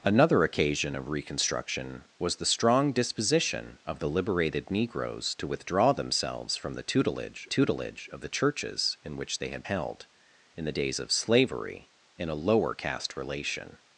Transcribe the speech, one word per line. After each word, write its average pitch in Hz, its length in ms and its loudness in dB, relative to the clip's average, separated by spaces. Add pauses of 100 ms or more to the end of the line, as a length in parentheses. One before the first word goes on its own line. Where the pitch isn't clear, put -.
Another 117 400 6
occasion 73 540 2
of 67 140 -6
reconstruction 67 960 -4 (120)
was 87 200 -2
the 85 80 -6
strong 127 480 4
disposition 113 920 0
of 80 140 -4
the 80 100 0
liberated 82 640 2
negroes 67 640 -2
to - 100 -6
withdraw 90 460 2
themselves 62 640 -2
from 69 200 -6
the 64 80 -8
tutelage 65 680 -2
tutelage 65 640 -2
of 73 80 -12
the 76 80 -10
churches - 760 -2
in 76 140 -10
which 67 220 -6
they 67 100 -4
had 67 160 -8
held, 78 460 -4 (500)
in 80 80 -4
the 73 80 -2
days 69 260 -2
of 64 140 -4
slavery, 60 760 2 (280)
in 87 100 -4
a 76 80 -2
lower 85 380 4
caste - 420 -6
relation. 67 640 -6 (200)